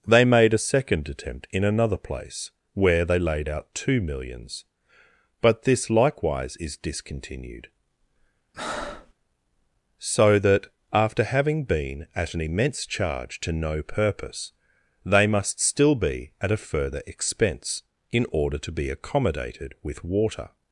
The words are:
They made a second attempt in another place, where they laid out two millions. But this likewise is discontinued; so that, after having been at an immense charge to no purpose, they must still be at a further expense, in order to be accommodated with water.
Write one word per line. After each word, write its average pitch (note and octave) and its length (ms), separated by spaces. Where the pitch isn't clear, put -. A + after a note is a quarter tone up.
They A#2 180
made A#2 280
a - 140
second F2+ 420
attempt B1+ 420
in F#2+ 120
another G#2+ 340
place, - 520
where F2 320
they F2 140
laid D#2 300
out - 280
two C3 260
millions. B1+ 640
But A2+ 220
this B2+ 280
likewise E2+ 680
is D#2 200
discontinued; C2 920
so G#2 400
that, G2 280
after A2 300
having C#3+ 420
been D2 500
at E2+ 180
an E2+ 80
immense E2+ 460
charge C#2 540
to E2 120
no D#2 300
purpose, - 720
they G2+ 220
must G#2 340
still D3 340
be C2+ 460
at G2 100
a G#2+ 120
further C#2 440
expense, - 760
in A#2+ 200
order D2 260
to D#2 140
be D2+ 180
accommodated C#2 920
with - 240
water. G2 460